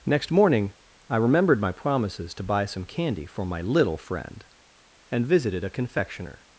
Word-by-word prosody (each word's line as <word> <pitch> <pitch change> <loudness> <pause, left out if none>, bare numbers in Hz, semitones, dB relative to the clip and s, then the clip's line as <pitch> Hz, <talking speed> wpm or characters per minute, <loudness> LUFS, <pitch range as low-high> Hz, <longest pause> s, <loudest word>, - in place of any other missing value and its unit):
Next 145 +3 +1
morning 140 - +5 0.4
I 115 - +2
remembered 135 - +5
my 95 -3 0
promises 100 -7 -3
to - - -9
buy 100 +1 0
some 95 -2 -8
candy 165 - -4
for 100 - -7
my 90 -2 -5
little 85 - +2
friend - - -10 0.6
and 120 -1 0
visited 110 - +2
a 100 - -3
confectioner. 125 +3 -6
110 Hz, 165 wpm, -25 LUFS, 95-145 Hz, 0.6 s, morning